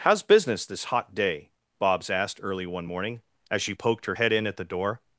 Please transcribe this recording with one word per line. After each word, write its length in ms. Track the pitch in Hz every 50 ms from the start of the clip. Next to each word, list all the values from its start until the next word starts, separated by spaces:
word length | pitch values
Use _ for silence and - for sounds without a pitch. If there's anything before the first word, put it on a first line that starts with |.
"How's 220 | - 175 214 208 -
business 420 | - 208 220 175 135 107 90 -
this 200 | - 101 - -
hot 280 | - 127 120 - - 95
day?" 380 | 107 101 95 82 73 76 _ _ _ _ _ _
Bobs 320 | _ 104 98 92 90 87 -
asked 300 | 98 92 101 98 - -
early 240 | - 98 95 92 90
one 220 | 87 90 90 85
morning, 340 | 85 87 90 95 110 120 117 _ _ _ _ _ _
as 100 | 104 104
she 120 | - -
poked 340 | 98 - - 117 113 - -
her 80 | -
head 220 | 92 - 117 113 110
in 120 | 110 110
at 120 | 104 98
the 80 | - 92
door. 360 | 82 95 90 95 101 110 117 _ _ _